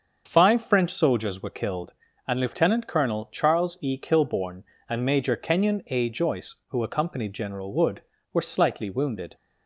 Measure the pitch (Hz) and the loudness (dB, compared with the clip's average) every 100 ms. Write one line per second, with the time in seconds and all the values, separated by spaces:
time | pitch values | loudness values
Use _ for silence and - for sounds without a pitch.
0 | _ _ - 165 185 233 - 196 175 - | _ _ 2 6 6 4 2 2 2 2
1 | 147 120 107 92 101 - 107 92 87 _ | 2 2 0 -6 -8 -4 -4 -4 -8 _
2 | _ _ - 127 127 - 175 233 - 165 | _ _ -4 -2 -2 2 2 2 -2 -2
3 | 131 107 110 - 151 165 180 - 139 135 | 0 -2 -6 0 2 2 0 -2 -4 -4
4 | - 160 151 101 92 90 - _ _ 117 | 2 2 2 -2 -4 -8 -18 _ _ -2
5 | 127 143 123 117 - 175 208 208 - 127 | 0 0 0 -2 0 0 2 -2 -2 -2
6 | 120 117 165 95 - - _ 123 113 - | -2 0 -2 -2 -6 -10 _ -4 -2 -2
7 | 170 131 107 101 104 98 98 127 151 98 | -4 -4 -6 -6 -8 -6 -6 0 0 -2
8 | _ _ _ 254 - - 151 - 101 107 | _ _ _ -4 -2 0 0 0 -6 -2
9 | 147 101 87 - _ _ | -4 -4 -8 -12 _ _